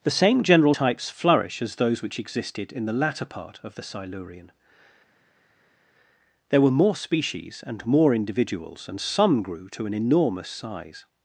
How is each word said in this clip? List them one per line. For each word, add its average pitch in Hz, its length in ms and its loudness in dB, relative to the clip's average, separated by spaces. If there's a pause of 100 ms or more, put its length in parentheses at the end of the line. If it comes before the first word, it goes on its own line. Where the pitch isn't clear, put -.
The 151 80 0
same 233 300 4
general 160 320 6
types 143 440 2
flourish 123 520 2
as 113 140 -6
those 117 260 2
which - 160 -8
existed 107 540 -8
in 113 140 -6
the 107 60 -4
latter 143 320 -2
part 85 380 -14
of 107 140 -14
the 120 60 -12
Silurian. 92 680 -12 (2000)
There 143 120 6
were 139 80 6
more 165 240 4
species - 720 -6
and 107 200 -10
more 143 280 4
individuals 101 760 -4
and 98 120 -10
some 180 420 2
grew 92 280 -10
to 110 160 -8
an 104 80 -6
enormous 113 540 0
size. 85 580 -14 (180)